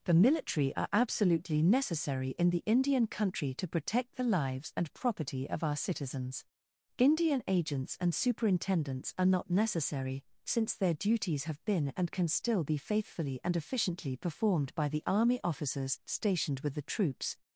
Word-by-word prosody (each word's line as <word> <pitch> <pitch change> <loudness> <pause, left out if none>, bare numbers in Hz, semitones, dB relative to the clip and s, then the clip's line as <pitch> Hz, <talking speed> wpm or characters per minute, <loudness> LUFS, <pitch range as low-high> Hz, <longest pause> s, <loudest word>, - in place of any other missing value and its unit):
The 175 - +4
military 180 - +4
are - - -2
absolutely 180 -8 +2
necessary 155 - +2
in 175 0 +5
the 175 -1 -1
Indian 255 +2 +4
country 190 -11 -2
to 185 +8 -4
protect 220 - -2
the 255 - -2
lives 150 - -1
and 170 -4 -2
property 150 - -2
of - - -4
our 150 -2 +1
citizens. 135 -5 -4 0.5
Indian 290 +1 +4
agents 155 -8 -1
and 175 -2 +2
superintendents 185 - 0
are 185 - +4
not 185 -1 +2
necessary, 145 -9 0 0.2
since 225 -2 +1
their 180 -5 +1
duties 195 -6 0
have 155 -1 -7
been 165 -10 0
and 175 -2 -1
can 180 -2 0
still 195 +3 +1
be 155 +1 -1
faithfully 165 - -3
and 175 0 0
efficiently 170 - -2
performed 170 - 0
by 150 -3 0
the 150 +1 -3
army 235 +5 +3
officers 135 -5 -2
stationed 160 -9 -1
with 145 -2 -2
the 150 - -4
troops. 155 - -2
170 Hz, 155 wpm, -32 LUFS, 145-215 Hz, 0.5 s, in